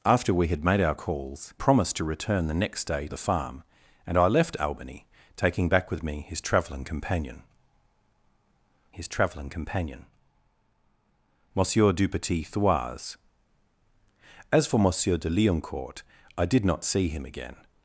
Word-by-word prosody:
After 120 -1 +4
we 90 -1 +2
had 80 -3 -3
made 95 +3 +4
our 75 -6 +2
calls, 70 -5 -7
promised 120 -10 +3
to - - -1
return 80 +3 -1
the 75 - -4
next 85 - -1
day 75 0 -3
the - - -10
farm, 65 +1 -3 0.4
and 85 - -1
I 90 0 +7
left 165 - +2
Albany, 75 -2 -6 0.3
taking 90 -2 +1
back 90 0 +3
with 80 - -5
me 75 -2 -6
his - - -6
travelling 65 -1 0
companion 75 -6 -5 1.5
his - - -9
travelling 70 -1 -2
companion. 80 -4 -6 1.5
Monsieur 100 +2 +4
Dupetit 95 -3 -1
Thouars. 80 - -1 1.3
As 155 0 +6
for 125 -7 +2
Monsieur 95 -2 +3
de 80 +1 -5
Liancourt, 85 -9 -1 0.3
I 85 -1 +1
did 105 +3 +3
not 85 -5 +1
see 95 -4 +1
him 75 -4 -8
again. - - -12
85 Hz, 140 wpm, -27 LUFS, 75-95 Hz, 1.5 s, I